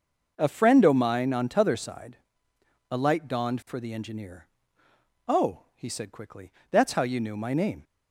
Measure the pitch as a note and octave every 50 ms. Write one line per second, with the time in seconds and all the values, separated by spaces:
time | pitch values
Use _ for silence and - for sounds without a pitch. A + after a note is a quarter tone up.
0 | _ _ _ _ _ _ _ - D3+ C#3+ - - G#3+ A3+ C4 C#4 G3+ D#3 C#3 C3
1 | B2 A#2 A#2 B2 B2+ C3+ C3 B2 B2 B2 - G3+ G#3+ F#3 B2 A2 - A2+ G2 -
2 | - D#2+ D#2+ _ _ _ _ _ _ _ _ _ _ _ _ _ _ _ B2+ B2+
3 | C3+ D3 D#3 E3 D#3+ B2+ C3 A#2+ A#2+ A#2+ B2 B2 - - - B2+ A#2 A2+ A2 A2
4 | G#2+ - A2 G#2+ G#2 F2+ F2 E2 E2 _ _ _ _ _ _ _ _ _ _ _
5 | _ _ _ _ _ - C4+ F#4 E4+ A#2+ F#2 - _ _ _ _ - A#2+ - -
6 | A2 G2 - - G#2+ _ - G2+ F#2 - _ _ _ _ - G3+ B3+ - - -
7 | C3 B2 B2+ B2 A2+ G#2+ G#2+ G#2 A2 A#2+ C3+ D#3 G3 G3+ G2+ D2+ D2+ _ _ _
8 | _ _